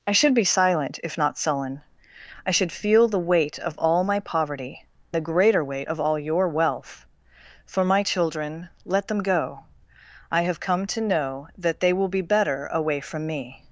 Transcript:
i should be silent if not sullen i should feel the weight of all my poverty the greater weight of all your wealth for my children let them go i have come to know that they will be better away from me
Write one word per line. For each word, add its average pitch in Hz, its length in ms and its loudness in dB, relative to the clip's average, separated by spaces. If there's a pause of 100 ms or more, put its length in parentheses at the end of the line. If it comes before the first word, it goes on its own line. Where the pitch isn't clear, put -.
i 202 60 0
should 285 200 4
be 240 100 4
silent 180 600 2
if 160 140 -8
not 147 200 0
sullen 139 460 -4 (640)
i 190 60 -2
should 175 200 0
feel 220 360 4
the 208 120 0
weight 170 400 2
of - 180 -6
all 165 260 2
my 202 160 0
poverty 147 680 -6 (280)
the 165 60 2
greater 170 440 4
weight 139 240 -6
of 160 140 -4
all 156 180 0
your 156 300 0
wealth 151 580 -2 (580)
for - 200 -2
my 190 180 4
children 160 680 -2 (140)
let 196 220 0
them 208 160 -2
go 175 380 0 (720)
i 170 100 2
have 170 160 -2
come 185 300 -2
to 226 120 -4
know 147 560 -2
that 170 240 -2
they 180 120 4
will 190 160 0
be 185 140 0
better 165 440 0
away 156 340 0
from 156 260 -6
me 139 460 -8